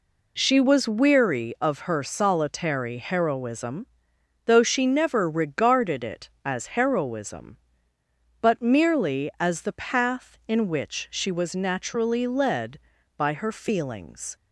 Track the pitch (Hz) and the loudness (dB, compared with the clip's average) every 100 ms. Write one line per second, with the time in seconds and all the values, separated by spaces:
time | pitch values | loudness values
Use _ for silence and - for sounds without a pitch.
0 | _ _ _ - - 269 262 285 233 214 | _ _ _ -4 2 4 6 4 2 2
1 | 277 285 220 127 117 - 151 143 - 156 | 4 6 4 0 -4 -2 -2 -2 -4 -4
2 | 131 - 202 175 147 - 170 135 120 120 | -4 0 2 2 -2 -2 -4 -2 -4 -8
3 | - 185 165 135 123 117 120 147 254 _ | -4 -2 -2 -2 -6 -6 -8 -8 -12 _
4 | _ _ _ _ - 233 233 - 262 277 | _ _ _ _ 4 6 6 2 2 2
5 | 311 226 170 156 151 - 233 254 202 135 | 2 0 0 0 -2 2 4 4 2 -4
6 | 117 - - _ 143 131 - - 269 233 | -6 -10 -16 _ -4 -4 -4 0 2 0
7 | 135 110 104 85 57 - _ _ _ _ | -2 -6 -10 -14 -16 -20 _ _ _ _
8 | _ _ _ _ 226 226 240 277 330 311 | _ _ _ _ 2 2 2 4 4 2
9 | 170 135 147 _ 175 165 214 - - 254 | 0 -2 -4 _ -2 0 -6 -8 -4 0
10 | 247 254 - _ - 226 208 156 110 - | 0 -4 -10 _ -4 -2 0 -2 -4 -10
11 | - - 202 175 175 185 190 180 - 240 | -10 -6 -4 -2 -4 -2 -2 -4 -4 -2
12 | 233 240 247 254 269 135 113 135 _ _ | -2 0 -2 0 0 -2 -4 -12 _ _
13 | _ - 147 151 220 - - 196 139 107 | _ -2 -2 0 -6 -6 -4 -2 -4 -8
14 | 76 - - - _ | -12 -14 -14 -16 _